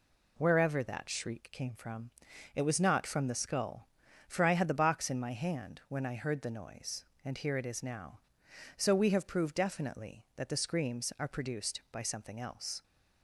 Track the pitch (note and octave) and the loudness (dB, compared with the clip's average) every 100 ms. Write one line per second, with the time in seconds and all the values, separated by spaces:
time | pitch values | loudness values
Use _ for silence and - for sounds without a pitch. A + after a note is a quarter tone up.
0 | _ _ _ - D#3+ E3 E3 D3 A2+ - | _ _ _ 0 4 6 6 2 -2 -6
1 | - - - A#2 - - B2+ A2+ A#2 A2+ | -4 -4 -4 -8 -10 -6 -6 -6 -8 -8
2 | A#2+ - - - - - D3 D3+ F#3+ D3+ | -10 -16 -20 -20 -8 0 2 4 6 4
3 | - D3+ C3 A#2 - C#3+ A2 - - _ | 2 0 0 0 -2 -2 -2 -8 -18 _
4 | _ - - - E3+ F3 F3 D3 D#3 D#3 | _ -20 -10 2 4 6 4 4 4 4
5 | - B2+ B2 A2+ E3+ D3 F#2 D#2 - C#3 | -2 -2 -2 -2 -2 -2 -6 -14 -6 -4
6 | C3+ A#2+ D3+ D3 B2 A2+ E2 - - - | -2 -2 -2 -2 -2 -6 -10 -12 -8 -10
7 | - _ C3+ C3 D3 C3+ B2 A#2 C3 A#2 | -12 _ -8 -4 -2 -2 -2 -4 -6 -6
8 | E2 - _ _ _ - - - - F#3+ | -10 -14 _ _ _ -18 -18 0 4 6
9 | G#3+ F#3+ - F#3 D#3 E3 F#3+ - C#3 - | 6 4 2 0 2 2 0 0 -4 -4
10 | G#2+ A2 _ - B2+ D3 - E3+ C3+ A#2+ | -10 -12 _ -8 -2 -2 0 0 0 -2
11 | - - C#3+ - C3 A2+ - - _ A2+ | -6 -4 -4 -2 -4 -2 -4 -6 _ -6
12 | A2+ A2+ G#2+ G#2+ A#2+ - - - _ _ | -4 -6 -8 -8 -8 -6 -8 -8 _ _
13 | _ _ | _ _